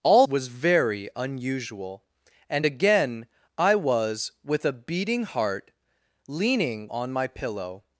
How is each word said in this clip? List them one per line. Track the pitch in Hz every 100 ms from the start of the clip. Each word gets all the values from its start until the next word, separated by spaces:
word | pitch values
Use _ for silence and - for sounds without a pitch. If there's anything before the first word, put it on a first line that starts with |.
All | 151 220 262
was | 135 127
very | 120 160 175 120 104 98 117
unusual, | 131 135 123 135 113 101 95 98 _ _ _ _ _
and | 147
again | 156 127 202 208 139 113 117 _ _ -
I | 180 208
was, | 147 117 110 110 - _
with | 139 147
a | 151
beating | 127 120 175 202 240
heart, | 220 127 107 98 _ _ _ _ _ _ -
leaning | 147 220 262 147 110 104
on | 120 127
my | 131 131
pillow. | - 127 104 90 95 _